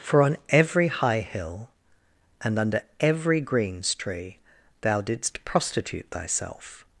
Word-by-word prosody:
For 145 -2 +5
on 140 +3 +2
every 160 +4 +6
high 120 -8 +1
hill 95 +4 -9 0.7
and 110 -1 -1
under 110 0 0 0.2
every 160 +1 +3
greens 105 -10 -1
tree 95 -1 -8 0.4
thou 105 -1 +2
didst 115 +3 -4
prostitute - - -2
thyself." - - -5
115 Hz, 120 wpm, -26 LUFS, 105-155 Hz, 0.7 s, every